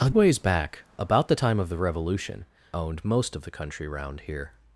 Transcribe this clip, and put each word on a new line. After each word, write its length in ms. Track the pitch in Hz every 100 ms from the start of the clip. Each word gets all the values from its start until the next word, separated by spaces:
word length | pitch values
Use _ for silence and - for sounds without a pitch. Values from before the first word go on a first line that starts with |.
A 60 | 131
ways 260 | 220 196 135
back, 460 | 95 87 73 - - -
about 280 | 98 110 -
the 60 |
time 260 | 156 123 107
of 120 | 87
the 80 | 85
Revolution, 640 | 90 82 82 98 - - 92 _ _
owned 300 | 85 80 80
most 320 | 107 120 120
of 60 | -
the 100 | -
country 340 | - 76 -
round 360 | 73 71 71 71
here. 320 | - 73 69 _ _